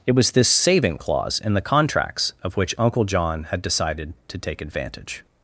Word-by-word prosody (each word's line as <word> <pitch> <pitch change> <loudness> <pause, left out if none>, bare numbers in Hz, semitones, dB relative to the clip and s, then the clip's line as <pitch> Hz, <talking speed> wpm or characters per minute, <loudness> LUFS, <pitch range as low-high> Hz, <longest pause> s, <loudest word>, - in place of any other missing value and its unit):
It 125 - +3
was 125 -5 +4
this 125 -3 +5
saving 175 - +4
clause - - -2
in 105 -1 -1
the 100 - +1
contracts 145 +7 0
of 95 0 -8
which 95 -3 -1
Uncle 115 0 +1
John 85 -5 -2
had 90 +2 -6
decided 80 +2 -2
to - - -10
take - - -8
advantage. 75 - -9
100 Hz, 190 wpm, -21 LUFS, 85-125 Hz, -, this